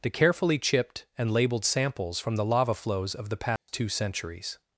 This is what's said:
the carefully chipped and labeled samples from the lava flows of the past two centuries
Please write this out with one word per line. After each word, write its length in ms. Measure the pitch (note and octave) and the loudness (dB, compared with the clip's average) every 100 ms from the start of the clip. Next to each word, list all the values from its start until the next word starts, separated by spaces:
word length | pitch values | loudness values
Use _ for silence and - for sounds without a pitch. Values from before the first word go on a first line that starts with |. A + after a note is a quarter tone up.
the 80 | A#2+ | -4
carefully 480 | - D#3+ F3 F3 D3+ | 4 4 4 2 2
chipped 480 | - C3 - - - - | 2 2 0 -8 -14 -4
and 140 | A2+ | 0
labeled 340 | A2 B2 A#2 | 2 2 2
samples 540 | - C3+ C#3 - F2+ - | 0 0 0 -2 -4 -4
from 200 | - A2 | -2 0
the 80 | |
lava 280 | G#2+ A#2 B2 | 2 2 2
flows 420 | A2 A#2 G2 G2 | 0 0 -2 -2
of 140 | - G#2 | -4 -6
the 80 | G#2+ | -4
past 360 | - A2+ _ | -2 -4 _
two 160 | - A2 | -4 -2
centuries 720 | - G#2 - E2+ E2+ - - _ | -2 -4 -4 -8 -10 -12 -14 _